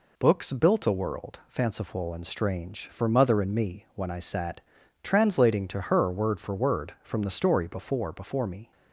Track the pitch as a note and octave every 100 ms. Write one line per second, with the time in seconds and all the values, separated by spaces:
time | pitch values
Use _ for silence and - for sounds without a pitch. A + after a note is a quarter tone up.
0 | _ _ C3 F#3 - B2+ E3+ A3 - F#2+
1 | F2 C#2 - - _ - A#2 - G2+ F#2+
2 | E2+ E2+ E2+ - G#2 F#2 F2 G#2 - -
3 | A2+ A#2+ C3 G#2+ F#2+ G#2+ G#2 F#2+ _ -
4 | F#2 F2 - G2 E2+ - _ _ _ _
5 | - G3+ A3 F3 A#2+ G#2 F#2+ G2+ - F#3+
6 | F#2+ F2+ G#2+ G#2 - G2 C3+ F2+ D#2 -
7 | - A2 G2+ - F#3+ B2+ E2+ - - C3+
8 | F2+ - F#2 C3+ A2+ F#2 A2+ _ _